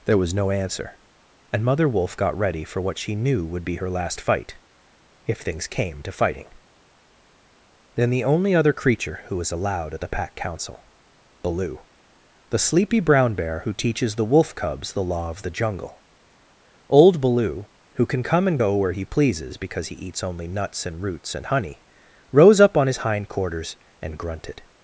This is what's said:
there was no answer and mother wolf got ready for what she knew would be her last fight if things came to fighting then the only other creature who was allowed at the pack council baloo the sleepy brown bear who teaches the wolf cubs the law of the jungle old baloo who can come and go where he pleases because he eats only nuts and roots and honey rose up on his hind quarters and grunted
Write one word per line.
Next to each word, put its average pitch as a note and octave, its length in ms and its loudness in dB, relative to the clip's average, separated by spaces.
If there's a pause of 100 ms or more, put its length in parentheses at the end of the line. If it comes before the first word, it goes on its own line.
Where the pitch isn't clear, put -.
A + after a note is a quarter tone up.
there G#2 120 4
was F2+ 160 2
no G2 160 0
answer G2 500 -4 (520)
and G#2 120 -2
mother C#3+ 240 2
wolf G2 300 0
got F2 200 0
ready F2 260 -2
for - 180 -6
what F#2 160 -4
she - 180 -6
knew A2+ 300 0
would F2 180 -6
be E2+ 120 -4
her F#2 140 -6
last F2+ 300 -4
fight - 380 -2 (680)
if A2+ 120 -2
things E2 280 -6
came D#2+ 340 -6
to F#2+ 100 -10
fighting D#2+ 360 -2 (1500)
then A#2+ 140 2
the B2 140 0
only F3 320 2
other D3+ 180 4
creature - 540 0
who G2 100 -4
was E2+ 140 -4
allowed F2 420 -4
at D#2+ 100 -8
the F2+ 60 -6
pack - 280 -6
council - 500 -10 (580)
baloo F2 380 -4 (720)
the A2+ 80 0
sleepy G#3 420 2
brown C3+ 340 4
bear D#2+ 300 -4
who G#2+ 80 -2
teaches A2+ 420 -2
the A2+ 100 0
wolf D3 300 4
cubs C#2 380 -6
the G2 100 -2
law E2+ 280 -4
of - 120 -12
the F2+ 80 -6
jungle G#2 520 -6 (880)
old D#3+ 300 8
baloo A#2 480 0 (280)
who A#2+ 120 2
can B2+ 160 -2
come F3+ 240 2
and D#3 140 0
go G#2 180 2
where F#2+ 180 2
he F#2+ 120 -4
pleases E2+ 520 0
because F#2 300 -8
he - 80 -12
eats F2 300 -10
only E2+ 240 -6
nuts G2 360 -6
and E2+ 180 -8
roots F2+ 320 -6
and C#2 120 -8
honey G#2+ 360 -4 (500)
rose F#3 260 10
up G3+ 180 6
on C3+ 120 4
his B2+ 100 -2
hind G#2 300 -2
quarters E2 480 -4 (260)
and D#2 160 -8
grunted E2 440 -10 (200)